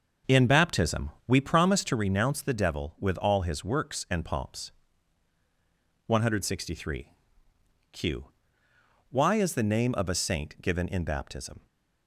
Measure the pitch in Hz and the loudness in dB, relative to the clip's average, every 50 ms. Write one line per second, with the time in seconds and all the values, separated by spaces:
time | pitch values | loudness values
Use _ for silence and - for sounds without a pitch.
0 | _ _ _ _ _ - 131 131 127 113 135 151 175 - - - 85 73 - - | _ _ _ _ _ 4 6 6 6 6 6 4 4 2 2 0 0 0 0 -4
1 | 65 73 - _ _ - 127 135 135 - - 165 170 185 202 185 - - 143 110 | -6 -8 -10 _ _ 4 4 4 4 4 4 4 4 4 2 0 0 -2 -2 0
2 | 104 95 95 98 110 135 143 - - - 131 104 101 85 73 76 71 80 - _ | 0 2 2 2 2 0 -2 -2 -4 -4 0 2 0 0 0 -2 -8 -8 -10 _
3 | - 98 90 - - 104 101 98 90 90 78 - - 90 123 156 - - - - | -2 -2 -2 2 2 2 2 2 0 -2 -4 -4 -4 -4 -4 -4 -4 -6 -8 -10
4 | - _ 90 85 - - 85 67 - - - - - - _ _ _ _ _ _ | -6 _ -4 -4 -2 -4 -4 -6 -6 -8 -12 -14 -14 -16 _ _ _ _ _ _
5 | _ _ _ _ _ _ _ _ _ _ _ _ _ _ _ _ _ _ _ _ | _ _ _ _ _ _ _ _ _ _ _ _ _ _ _ _ _ _ _ _
6 | _ - 113 110 113 117 110 101 - - 98 - - - 85 - - 80 73 62 | _ 0 2 2 4 2 0 0 -2 -4 -6 -6 -6 -10 -10 -8 -6 -6 -6 -6
7 | - _ _ _ _ _ _ _ _ _ _ _ _ _ _ _ _ _ - - | -8 _ _ _ _ _ _ _ _ _ _ _ _ _ _ _ _ _ -10 -4
8 | - 90 67 60 67 - _ _ _ _ _ _ _ _ _ _ _ _ _ _ | -4 -2 -2 -4 -8 -16 _ _ _ _ _ _ _ _ _ _ _ _ _ _
9 | _ _ - 123 147 170 214 226 202 170 - 135 110 104 107 113 120 123 123 - | _ _ 0 0 2 2 2 2 0 0 0 0 0 2 2 2 0 0 0 -2
10 | 95 87 87 - - - 92 76 73 - - - - 95 85 87 87 - - 90 | -2 -2 -2 -2 -2 -2 -2 -4 -4 -8 -12 -6 -4 -2 -2 -2 -2 -2 -2 -4
11 | 82 78 73 69 - - - 67 - - - - _ _ _ _ _ _ _ _ | -2 -2 -4 -6 -6 -10 -12 -14 -12 -14 -16 -20 _ _ _ _ _ _ _ _
12 | _ | _